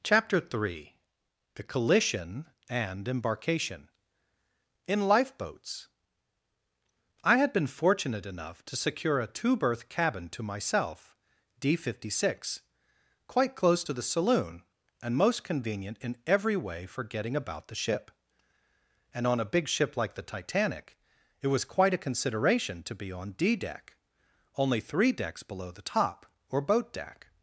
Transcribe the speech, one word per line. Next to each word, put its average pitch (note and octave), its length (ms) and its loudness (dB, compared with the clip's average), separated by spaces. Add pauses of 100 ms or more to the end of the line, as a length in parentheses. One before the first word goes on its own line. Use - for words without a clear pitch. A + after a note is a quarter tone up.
CHAPTER G#3+ 360 4
three F#2 580 -4 (560)
THE G#2+ 100 -12
COLLISION A#2 840 0 (200)
AND G2+ 400 -4
EMBARKATION A#2 800 -2 (1000)
IN G3+ 200 2
LIFEBOATS - 800 0 (1300)
I G3+ 140 6
had C#4 160 2
been E3 140 2
fortunate D3+ 580 0
enough F2 400 -10
to - 100 -10
secure D3 440 0
a A2+ 80 -2
two - 280 0
berth A#2+ 340 0
cabin A2 400 -2
to - 120 -10
myself, G#2 760 -4 (440)
D D3 160 2
fifty - 480 -4
six, - 380 -4 (680)
quite C4 280 2
close E3+ 280 4
to - 120 -6
the A#2+ 160 -4
saloon E3 540 0 (400)
and A#2+ 140 0
most G#3+ 260 4
convenient A2 580 -4
in B2 140 -4 (100)
every G3+ 300 2
way F#2 320 -4
for - 160 -8
getting A2+ 320 -4
about F2 320 -6
the - 80 -14
ship; - 380 -2 (1000)
and A#2+ 140 0
on B2 140 4
a G#2+ 120 -2
big E3+ 140 2
ship - 300 0
like A2 180 0
the G2 80 -8
Titanic A2 720 -4 (440)
it C#3 80 0
was C3+ 260 0
quite F#3+ 180 6
a - 120 -4
consideration A#2+ 800 0
to A2+ 100 -8
be F#2+ 160 -8
on F#2 220 -8
D G#3 240 2
deck, - 400 -8 (580)
only C3+ 240 2
three G3+ 320 0
decks F2 320 -6
below F#2 300 -8
the F#2+ 160 -12
top - 360 0 (240)
or C3+ 120 0
boat G#3 320 0
deck. - 380 -12 (120)